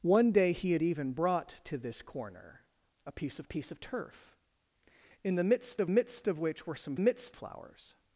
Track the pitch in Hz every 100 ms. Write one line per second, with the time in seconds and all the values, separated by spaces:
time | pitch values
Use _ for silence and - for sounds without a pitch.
0 | 175 208 240 202 180 175 185 165 165 151
1 | 135 127 175 175 - - - 143 117 -
2 | - 143 107 90 95 - _ _ _ _
3 | - - 143 - 147 151 - - - 247
4 | - - - _ _ _ _ _ _ _
5 | - _ 196 180 180 247 - - 175 208
6 | 254 - 208 156 160 151 - 151 - 139
7 | 214 - - - - - - - - _
8 | _